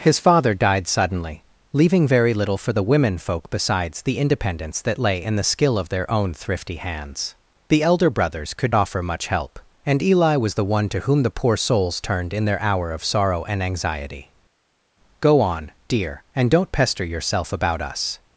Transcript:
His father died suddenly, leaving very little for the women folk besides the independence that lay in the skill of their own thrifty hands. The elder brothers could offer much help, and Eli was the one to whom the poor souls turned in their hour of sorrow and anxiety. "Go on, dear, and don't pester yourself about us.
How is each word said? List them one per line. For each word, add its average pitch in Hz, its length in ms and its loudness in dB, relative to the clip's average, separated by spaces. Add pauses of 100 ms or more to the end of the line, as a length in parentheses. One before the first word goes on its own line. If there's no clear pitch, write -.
His 156 160 4
father 151 380 4
died 98 320 2
suddenly, 87 560 -2 (300)
leaving 165 340 4
very 120 260 4
little 101 240 0
for - 160 -4
the 104 80 0
women 107 380 2
folk - 320 -6
besides 90 500 -4
the 127 160 -2
independence 90 640 -2
that 113 160 -4
lay 98 240 0
in 107 140 -2
the 101 80 0
skill 135 340 0
of 92 120 -4
their 92 200 -4
own 101 240 0
thrifty - 440 -6
hands. 76 580 -10 (340)
The 151 140 4
elder 170 260 4
brothers 82 460 -2
could 120 180 -2
offer 98 300 0
much 85 240 -4
help, 80 320 -4 (260)
and 143 160 0
Eli 170 360 4
was 110 160 0
the 107 100 0
one 104 240 2
to 95 140 -2
whom 139 220 2
the 110 140 -2
poor 113 200 2
souls 95 420 0
turned 90 340 -4
in 107 120 0
their 101 160 0
hour 92 320 -2
of 80 100 -8
sorrow 95 400 0
and 101 180 -4
anxiety. 80 720 -6 (880)
"Go 147 220 6
on, 82 320 -2 (160)
dear, 85 340 -4 (100)
and 123 160 2
don't 170 220 4
pester - 320 0
yourself 82 480 -4
about 85 300 -2
us. - 380 -8 (180)